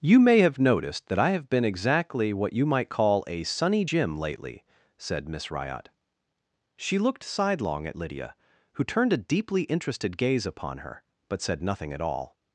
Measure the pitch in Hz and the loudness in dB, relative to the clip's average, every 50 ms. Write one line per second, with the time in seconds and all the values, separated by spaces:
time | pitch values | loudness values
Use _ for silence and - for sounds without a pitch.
0 | - 151 220 262 247 240 233 226 185 165 139 135 131 131 117 82 - 71 73 - | 6 8 8 8 8 8 8 8 6 6 4 4 4 6 6 4 2 -4 -8 -8
1 | _ - 95 92 113 170 196 90 139 _ 127 127 117 110 95 87 95 123 143 165 | _ -2 0 2 2 2 0 -2 -2 _ 0 2 2 0 -2 -2 0 0 0 0
2 | 170 _ - 127 110 107 101 98 104 - - 117 139 156 143 131 117 _ - - | 0 _ -2 -2 0 0 0 -2 -4 -2 0 0 2 2 2 0 -2 _ 0 2
3 | 110 104 101 98 - - 85 85 80 - - - 165 185 208 214 196 156 160 165 | 2 4 4 2 0 -4 -6 -6 -6 -6 -4 -2 0 0 2 0 0 0 0 -2
4 | 135 85 76 76 78 76 69 - - 64 60 - _ _ _ _ _ _ _ _ | 0 -2 -2 -4 -4 -6 -6 -8 -10 -14 -14 -14 _ _ _ _ _ _ _ _
5 | - - 87 73 69 78 78 76 - - 78 71 69 67 65 60 - - _ _ | -8 -6 -6 -6 -4 -6 -8 -10 -8 -8 -8 -6 -6 -6 -8 -10 -12 -18 _ _
6 | _ _ _ _ _ _ _ _ _ _ _ _ _ _ _ _ - - 185 196 | _ _ _ _ _ _ _ _ _ _ _ _ _ _ _ _ -4 -2 0 2
7 | 208 262 262 - - - - - 196 196 196 151 110 85 73 76 78 80 - - | 2 0 -2 -2 -12 -8 -4 -2 0 0 0 0 -2 -2 -2 -4 -6 -8 -8 -8
8 | 85 76 71 67 64 60 - _ _ _ _ _ _ _ _ - 131 - - 226 | -8 -8 -8 -10 -10 -12 -14 _ _ _ _ _ _ _ _ -4 -4 -2 0 0
9 | 247 247 202 127 98 - - 196 220 - 196 190 170 - 151 170 - - 123 - | 2 2 2 0 0 -2 -2 -2 -2 -2 -2 -2 -2 0 -2 -2 -2 -4 -6 -4
10 | - 98 87 - 123 127 135 123 95 92 - - - 71 67 69 71 69 58 - | -4 -6 -2 0 0 0 0 0 -2 -4 -8 -6 -8 -8 -8 -10 -12 -14 -16 -18
11 | _ _ _ _ _ _ 101 92 - - 87 73 82 98 98 - 85 73 71 71 | _ _ _ _ _ _ -6 -6 -2 -4 -4 -2 -2 -4 -4 -4 -6 -8 -6 -4
12 | 82 80 69 65 69 - _ _ _ _ | -4 -4 -4 -6 -8 -10 _ _ _ _